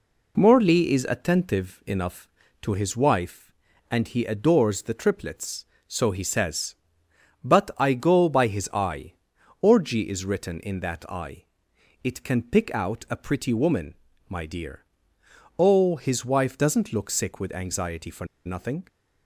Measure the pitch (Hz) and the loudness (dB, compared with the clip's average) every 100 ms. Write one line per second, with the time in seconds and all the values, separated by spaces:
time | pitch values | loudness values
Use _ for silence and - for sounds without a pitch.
0 | _ _ _ - 202 254 190 170 165 135 | _ _ _ 4 8 8 6 4 4 0
1 | 131 123 - 180 180 95 92 - - 98 | 0 -4 2 0 2 -2 -4 -12 -6 -4
2 | 90 - - _ _ _ - 98 101 117 | -4 -8 -20 _ _ _ -6 -2 -4 0
3 | 143 101 90 - _ _ _ _ _ 117 | 2 2 -2 -12 _ _ _ _ _ -2
4 | 113 120 110 107 156 170 107 101 - 113 | -2 -2 -2 0 4 4 4 0 -6 0
5 | 208 196 - - - - _ _ _ - | 0 -2 -10 -10 -12 -12 _ _ _ -2
6 | 117 95 92 120 90 - - _ _ _ | -2 -2 -4 -2 -2 -4 -8 _ _ _
7 | _ _ _ _ 127 180 202 - 135 127 | _ _ _ _ 2 2 2 -2 0 2
8 | 160 180 175 135 120 101 - 104 95 73 | 4 4 4 2 2 0 -4 -4 -4 -6
9 | 69 _ _ _ _ _ 196 233 151 113 | -12 _ _ _ _ _ 4 4 4 -4
10 | 95 95 95 98 - 82 101 95 87 82 | -2 -6 -4 -6 -6 -10 -8 -6 -6 -8
11 | - 92 73 82 _ _ _ _ _ _ | -10 -10 -10 -14 _ _ _ _ _ _
12 | 131 - - 123 - 208 226 113 92 117 | -8 -8 -2 -2 2 0 2 -4 -4 -6
13 | - - - 139 - 113 160 120 73 - | -8 -10 -4 -4 -2 0 0 0 -6 -16
14 | _ _ _ 90 80 87 76 67 _ _ | _ _ _ -10 -8 -10 -10 -14 _ _
15 | _ _ _ - _ - 185 196 185 160 | _ _ _ -20 _ 2 4 4 2 0
16 | - 123 120 135 131 - 147 233 208 107 | -2 -2 0 0 0 0 0 2 -2 -4
17 | - - 98 - 95 90 92 90 87 82 | -2 -4 -4 -6 -6 -6 -6 -4 -4 -6
18 | - - 90 _ 90 90 - 156 - _ | -12 -12 -12 _ -10 -6 -6 -6 -10 _
19 | _ _ | _ _